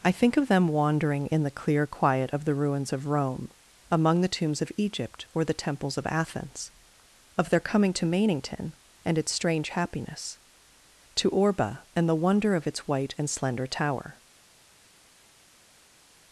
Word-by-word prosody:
I 180 - +6
think 240 +7 +3
of 295 -2 +4
them 185 -5 +6
wandering 150 -1 +1
in 155 -1 +2
the 140 - -2
clear 150 +1 +1
quiet 130 -3 +1
of 145 +1 -3
the 150 -2 +1
ruins 140 -1 -1
of 140 0 -4
Rome, 145 -3 -2 0.4
among 165 0 +4
the 185 - +3
tombs 155 -5 -1
of 160 - -2
Egypt 200 - -4
or 160 -1 +1
the 160 - 0
temples 140 -3 -4
of - - -3
Athens, 160 -2 -4 0.7
of 175 -2 +1
their 175 - +6
coming 200 +2 +3
to 180 - -1
Mainington 180 -1 0 0.3
and 165 -1 +1
its 155 - 0
strange 160 -4 0
happiness, 175 -1 -5 0.8
to - - +4
Orba 200 0 +2 0.2
and 170 -1 +3
the 165 - +4
wonder 195 +5 +3
of 165 - -2
its 150 - -5
white 135 -2 -1
and 150 -1 -1
slender 130 -2 -2
tower. 145 -2 -3
155 Hz, 160 wpm, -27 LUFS, 145-175 Hz, 0.8 s, I